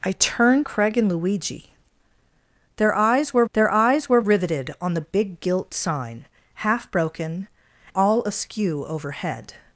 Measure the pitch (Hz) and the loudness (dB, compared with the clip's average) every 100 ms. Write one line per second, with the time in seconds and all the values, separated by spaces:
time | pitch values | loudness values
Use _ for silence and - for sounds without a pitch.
0 | 196 185 - - 240 262 294 - 214 233 | -4 -2 -2 2 4 4 2 0 2 2
1 | 214 170 180 202 - - - _ _ _ | 0 0 0 -2 -6 -10 -16 _ _ _
2 | _ _ _ _ _ _ _ - 214 - | _ _ _ _ _ _ _ 0 0 2
3 | 214 254 302 240 233 - 220 214 233 294 | 2 2 2 2 2 2 2 4 4 2
4 | 294 240 202 208 170 151 131 - 180 170 | 2 2 4 0 2 -4 -6 -6 -4 -4
5 | 147 196 202 175 180 185 190 - 185 147 | -2 -2 -2 -4 -2 -2 -2 -6 -4 -4
6 | 120 117 - _ _ - 214 240 - 175 | -6 -14 -18 _ _ -6 -2 -2 0 -2
7 | 160 - 160 165 196 _ _ _ - 185 | -2 -4 -6 -6 -10 _ _ _ -8 0
8 | 196 226 208 - - 214 196 147 143 156 | 2 2 0 -6 -8 -2 -2 -2 -6 -6
9 | 147 139 175 117 104 - _ | -6 -6 -6 -6 -12 -20 _